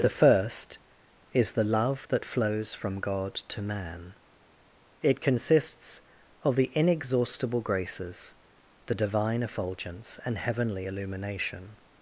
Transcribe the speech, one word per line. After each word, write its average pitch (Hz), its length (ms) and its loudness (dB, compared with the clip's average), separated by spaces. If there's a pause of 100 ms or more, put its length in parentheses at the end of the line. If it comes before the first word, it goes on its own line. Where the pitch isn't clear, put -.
The - 80 4
first 113 680 4 (520)
is 120 200 4
the 113 120 2
love 113 460 0
that - 160 0
flows 107 480 -2
from 98 260 -4
God 98 360 -2
to - 260 -6
man; 92 540 -6 (880)
it 139 180 4
consists - 800 2 (420)
of 131 140 2
the 131 180 2
inexhaustible 131 840 2
graces, 92 760 -4 (520)
the - 80 -2
Divine 107 480 0
effulgence 92 840 -6
and 120 140 -2
heavenly 107 500 -2
illumination. 95 920 -6 (240)